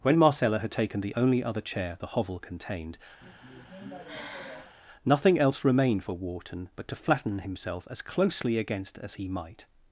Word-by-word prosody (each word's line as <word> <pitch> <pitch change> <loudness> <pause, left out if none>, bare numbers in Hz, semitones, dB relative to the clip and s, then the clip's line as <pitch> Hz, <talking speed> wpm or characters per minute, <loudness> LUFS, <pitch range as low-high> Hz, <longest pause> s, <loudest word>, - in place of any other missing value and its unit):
When 135 +4 +5
Marcella 145 -9 +6
had 110 - -5
taken 105 -2 -1
the 100 - -5
only 125 +1 +4
other 110 -2 -3
chair 90 -5 -4
the - - -8
hovel 95 -7 -2
contained, 85 -2 -9 2.0
nothing 150 +6 +6
else 135 -2 +3
remained 130 -6 +4
for 90 -2 -6
Wharton 90 0 -9
but - - -11
to - - -6
flatten 100 -3 0
himself 90 -2 -7
as - - -7
closely 165 -11 +1
against 105 -3 -4
as 100 - -9
he 100 -2 -7
might. 90 -3 -8
105 Hz, 155 wpm, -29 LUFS, 90-130 Hz, 2.0 s, Marcella